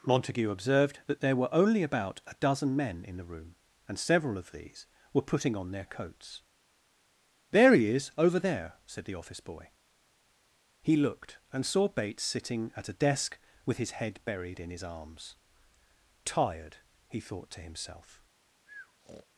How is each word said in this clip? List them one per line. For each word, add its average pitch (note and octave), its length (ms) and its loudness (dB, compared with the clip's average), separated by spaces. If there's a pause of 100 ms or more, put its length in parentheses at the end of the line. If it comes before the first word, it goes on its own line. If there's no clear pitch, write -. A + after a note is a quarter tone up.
Montague B2 460 2
observed C3+ 560 2
that - 160 -2
there C3+ 140 4
were B2+ 180 0
only G3+ 300 4
about A#2 420 -2
a - 140 -16
dozen C#3 360 2
men G2+ 300 -2
in F#2 120 -10
the F2+ 80 -10
room; E2 300 -12 (320)
and G2+ 120 -6
several D#3 360 2
of F2+ 160 -10
these - 360 -16 (260)
were C#3 80 6
putting C3+ 340 0
on F#2 140 -6
their F#2+ 160 -8
coats. - 560 -14 (1080)
"There B3 240 10
he A#2 120 6
is, B2+ 300 0
over E3+ 220 4
there," C#3 480 -2
said - 180 -12
the G2+ 80 -6
office F2 260 -10
boy. E2 300 -14 (1120)
He D#3 160 4
looked - 400 -2 (160)
and C3 100 -4
saw G3 240 2
Bates A2 360 -4
sitting A#2 520 -4
at G#2+ 140 -10
a G2+ 80 -10
desk, C#3+ 400 0 (260)
with B2+ 140 -2
his A#2 140 -4
head A2 340 -6
buried F2+ 340 -6
in F2 120 -10
his F2 120 -10
arms. D#2+ 540 -14 (880)
"Tired," E2 540 -2 (320)
he A2+ 100 -6
thought F#2 300 -12
to - 100 -14
himself. E2 640 -16 (1160)